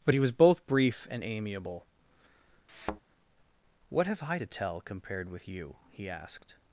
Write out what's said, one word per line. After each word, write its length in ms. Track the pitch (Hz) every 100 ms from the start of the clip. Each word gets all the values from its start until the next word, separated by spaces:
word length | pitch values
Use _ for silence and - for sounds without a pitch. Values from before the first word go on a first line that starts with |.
But 100 | -
he 60 | 135
was 120 | 135
both 340 | 120 170 175
brief 420 | - 135 131 - -
and 120 | 120
amiable. 640 | 101 107 107 98 92 87 _ _ _ _ _ _ _ _ _ - - - _ _ _ _ _ _ _ _ _
"What 180 | 160 180
have 160 | 214
I 160 | 151 175
to 100 | -
tell 340 | - 98 87
compared 480 | - 95 - 95 90
with 200 | 90 -
you?" 300 | 92 73 - _
he 180 | - 98
asked. 460 | 82 80 - - - _